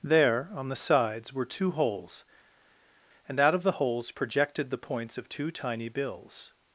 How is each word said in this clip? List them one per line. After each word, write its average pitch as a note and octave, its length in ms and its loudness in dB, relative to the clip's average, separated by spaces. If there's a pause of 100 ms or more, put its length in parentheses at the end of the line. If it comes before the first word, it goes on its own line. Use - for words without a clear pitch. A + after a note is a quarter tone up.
There, C#3+ 520 4
on C3+ 140 -6
the C3 60 -2
sides, A#2 560 2
were C3 140 -4
two F#3 260 -2
holes, G#2+ 540 -4 (1040)
and C3 120 -2
out D3+ 160 6
of F3 80 -4
the F#3 80 4
holes A#2+ 400 -2
projected C#3 600 -2
the B2+ 80 -2
points A#2 400 -6
of - 140 -10
two D#3 220 -4
tiny A#2 380 -6
bills. A#2+ 640 -8 (200)